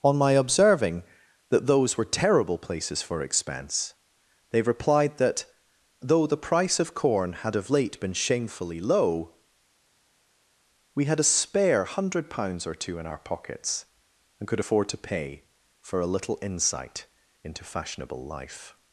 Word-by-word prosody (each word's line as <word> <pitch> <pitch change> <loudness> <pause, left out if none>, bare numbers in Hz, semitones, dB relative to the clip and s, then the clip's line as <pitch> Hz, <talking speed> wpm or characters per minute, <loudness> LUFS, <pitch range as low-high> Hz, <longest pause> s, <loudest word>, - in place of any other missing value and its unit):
On 140 0 +5
my 140 -1 +5
observing 135 - +5 0.5
that 120 - +2
those 135 -3 +4
were 115 - 0
terrible - - +3
places - - -4
for - - -5
expense, - - -1 0.6
they 115 0 +2
replied 150 +5 +2
that, 130 - +1 0.6
though 155 +4 +4
the 145 0 -2
price 175 +1 +2
of 165 -1 -2
corn 90 -3 +1
had 110 +6 -5
of 100 -3 -3
late 140 -1 +1
been 95 -2 -5
shamefully 90 -4 -2
low, 80 0 +1 1.6
we 145 0 0
had 155 0 +1
a 155 0 +7
spare 195 +4 +4
hundred 185 -4 -3
pounds 90 -3 -5
or 80 - -6
two 90 -2 -7
in 80 - -10
our 75 -2 -9
pockets, - - -5 0.5
and - - -10
could - - -2
afford 105 -2 +1
to - - -5
pay 70 -1 -7 0.4
for 95 - -4
a 85 - -1
little 95 +2 -3
insight 90 -6 -2 0.4
into - - -12
fashionable 65 - -9
life. - - -13
120 Hz, 150 wpm, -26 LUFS, 90-150 Hz, 1.6 s, a